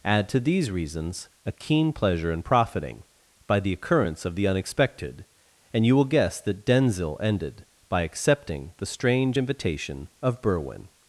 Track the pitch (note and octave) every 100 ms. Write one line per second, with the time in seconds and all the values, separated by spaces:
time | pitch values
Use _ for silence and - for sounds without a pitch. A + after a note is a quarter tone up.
0 | G2 G#2 G2+ C3 B2+ F#3 C3 F2+ D#2 D#2+
1 | D#2+ F2+ - _ - - - D#3 D#3 D3+
2 | G2+ F2 E2 E2 - B2 A#2 F#2 C#2+ A1
3 | - _ _ _ - G2+ G2 F2 - E3
4 | F#2 D#2+ F#2 F2 G2 F#2+ - - C3+ -
5 | C#2+ C#2 - _ _ _ _ A2+ A2+ C3+
6 | C3+ D3 F2+ - - G2 - B2 C3 F#2
7 | D#2+ - G#2+ G2+ D2+ - - _ _ F2+
8 | E2 - - C#3+ - D2 D2 - F#2+ -
9 | B2+ B2+ C3 B2+ B2+ C3+ - D2+ - C#2
10 | C#2+ _ B2+ A#2+ A2 F2 C#2 G1+ C#2 _